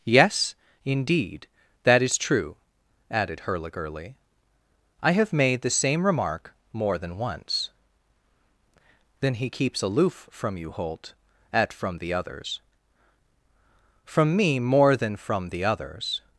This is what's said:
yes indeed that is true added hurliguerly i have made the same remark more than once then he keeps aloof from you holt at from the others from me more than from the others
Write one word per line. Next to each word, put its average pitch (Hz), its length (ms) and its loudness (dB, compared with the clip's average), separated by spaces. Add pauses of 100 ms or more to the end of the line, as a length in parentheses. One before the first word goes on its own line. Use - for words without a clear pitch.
yes 131 520 4 (280)
indeed 135 640 -2 (360)
that 123 180 6
is 127 160 0
true 87 380 -2 (560)
added 95 300 -4
hurliguerly 82 760 -8 (840)
i 160 100 2
have 214 220 2
made 131 280 2
the 123 80 -2
same 151 360 0
remark 107 500 -2 (160)
more 104 260 0
than 87 200 -8
once - 540 -6 (1500)
then 131 160 0
he 117 140 -4
keeps - 320 -2
aloof 131 500 0
from 101 260 -6
you 80 140 -8
holt 82 420 -8 (380)
at 110 220 2
from 92 240 -6
the 85 160 -4
others 73 480 -8 (1400)
from 156 300 2
me 170 240 2
more 139 360 6
than 107 200 -4
from 95 340 -4
the 90 160 -4
others - 560 -4 (160)